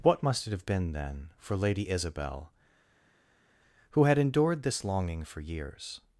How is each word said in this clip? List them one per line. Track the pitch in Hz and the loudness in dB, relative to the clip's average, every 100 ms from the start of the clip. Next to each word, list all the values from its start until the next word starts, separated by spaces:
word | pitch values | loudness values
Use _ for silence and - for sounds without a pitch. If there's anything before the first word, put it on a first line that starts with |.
What | 165 170 | 6 4
must | 143 123 110 | 0 0 -4
it | |
have | 98 | -6
been | - 98 87 | -2 -2 0
then, | 76 71 69 73 - | -4 -6 -8 -12 -18
for | - | -6
Lady | 98 101 101 101 | 0 0 0 -2
Isabel, | 92 82 76 71 67 76 _ _ _ _ _ _ _ _ _ _ _ _ _ _ | -2 -2 -4 -6 -8 -14 _ _ _ _ _ _ _ _ _ _ _ _ _ _
who | 151 | 4
had | 147 143 | 6 6
endured | 139 143 160 165 | 4 4 2 2
this | 135 - | -2 -4
longing | 101 98 90 82 | -2 -2 -2 -4
for | 78 - | -8 -10
years? | 76 82 71 - - - _ | -8 -8 -8 -12 -16 -16 _